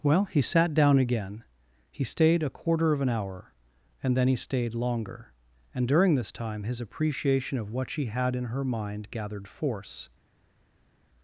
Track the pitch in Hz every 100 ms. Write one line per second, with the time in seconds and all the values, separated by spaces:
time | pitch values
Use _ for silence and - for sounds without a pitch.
0 | 143 165 202 151 - 165 165 151 143 139
1 | 123 117 95 107 - _ _ _ _ -
2 | 139 - 160 170 147 - 165 160 160 143
3 | 131 117 98 92 - _ _ _ _ _
4 | 131 127 127 127 - 127 120 117 123 117
5 | 98 101 - _ _ _ _ 127 120 147
6 | 190 139 113 - 113 107 104 120 117 -
7 | 156 139 139 135 - 131 104 120 127 -
8 | 127 117 127 127 123 127 135 117 104 104
9 | 104 113 104 104 101 - 147 104 - -
10 | - _ _ _ _ _ _ _ _ _
11 | _ _